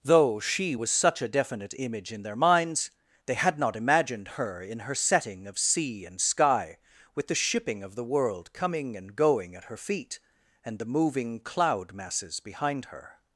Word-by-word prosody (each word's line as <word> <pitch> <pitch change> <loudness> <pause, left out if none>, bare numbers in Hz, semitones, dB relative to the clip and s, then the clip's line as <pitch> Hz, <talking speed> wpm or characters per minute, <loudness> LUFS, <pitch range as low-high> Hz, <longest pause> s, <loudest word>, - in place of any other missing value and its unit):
Though 150 -7 +6
she 180 - 0
was 115 -1 -2
such 170 +5 +4
a - - -2
definite 125 -7 -2
image 115 -6 -6
in 110 - -10
their 105 0 -9
minds, 165 -1 +4 0.3
they - - -1
had 170 +4 +2
not 115 -7 0
imagined 120 - +1
her 90 -2 -5
in 115 +5 -10
her 140 - -6
setting 100 -7 +2
of 100 -1 -15
sea 120 - +2
and 90 +1 -8
sky, - - +3 0.4
with - - -5
the - - +2
shipping 230 - 0
of 100 0 -14
the 120 0 -6
world 130 -9 -1
coming 160 -10 -3
and 100 +1 -14
going 125 -12 +2
at 90 - -16
her - - -12
feet, - - -6 0.4
and 115 -2 -9
the 115 - -7
moving 130 -4 -1
cloud 155 - -1
masses 95 -2 -5
behind 145 -3 -4
her. - - -17
120 Hz, 185 wpm, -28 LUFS, 100-150 Hz, 0.4 s, Though